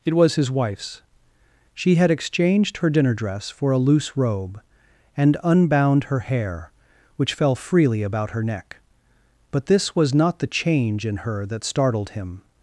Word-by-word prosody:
It 160 - 0
was 165 -1 +5
his 145 -5 0
wife's. 125 -7 -4 0.7
She 180 0 +2
had 175 0 +4
exchanged 185 +6 +1
her 170 - +1
dinner 150 -5 +3
dress 105 -2 -7
for 140 -2 -2
a 130 - +2
loose 140 +3 +1
robe, 100 -6 -3 0.6
and 145 0 +3
unbound 150 -5 +4
her 135 -1 -2
hair, 100 -11 -5 0.5
which 140 - 0
fell 140 -4 +1
freely 130 - +1
about 105 +1 -4
her 115 0 -5
neck. 110 -4 -7 0.7
But 140 -1 -3
this 200 0 +2
was 155 -6 +2
not 160 +4 +2
the - - -3
change 120 -10 -1
in 105 -2 -4
her 100 -1 -6
that 110 0 -8
startled 115 -9 -1
him. 95 -2 -11
135 Hz, 165 wpm, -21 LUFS, 110-155 Hz, 0.7 s, was